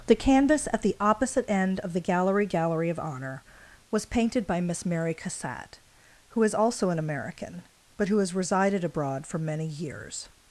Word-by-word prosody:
The 230 - +9
canvas 275 +4 +5
at 225 - +1
the 200 -3 +1
opposite 220 +4 +2
end 190 -1 +1
of 195 -4 -7
the 185 - 0
Gallery 190 +3 +2
Gallery 165 -2 0
of 170 -2 -3
Honor 135 -3 -8 0.5
was 215 -2 -1
painted 230 -1 0
by 175 -3 0
Miss 175 -1 -3
Mary 165 -3 -1
Cassatt, 185 +3 -9 0.5
who 230 - -1
is 215 -1 +4
also 220 -2 +2
an 175 - 0
American, 155 +3 -6 0.4
but 205 -2 0
who 215 - +3
has 195 -3 +1
resided 190 +1 +2
abroad 150 -3 -3
for 175 - -5
many 160 -1 -4
years. 155 -2 -9
185 Hz, 175 wpm, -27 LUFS, 165-210 Hz, 0.5 s, The